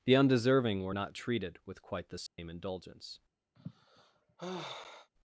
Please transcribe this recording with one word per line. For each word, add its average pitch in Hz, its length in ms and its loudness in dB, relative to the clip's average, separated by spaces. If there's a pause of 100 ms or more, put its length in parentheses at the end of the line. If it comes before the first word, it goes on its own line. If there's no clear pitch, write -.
The 123 100 8
undeserving 127 680 4
were 95 120 -4
not 98 200 -4
treated 95 520 -4
with - 160 -12
quite - 280 -8
the 90 100 -12
same - 320 -12
indulgence. 90 720 -12 (2000)